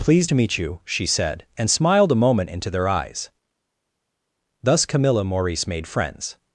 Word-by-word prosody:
"Pleased 170 +3 +3
to 150 - +1
meet 115 -7 +1
you," 90 -1 -7
she - - -3
said, - - -1
and 115 -2 -2
smiled 190 - +5
a 115 - +2
moment 115 -9 +2
into 90 +4 -8
their 95 0 -1
eyes. 95 -1 -4 1.3
Thus 165 0 +4
Camilla 135 -8 +1
Maurice 90 -3 -2
made 80 -1 -7
friends. - - -5
105 Hz, 165 wpm, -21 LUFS, 90-150 Hz, 1.3 s, smiled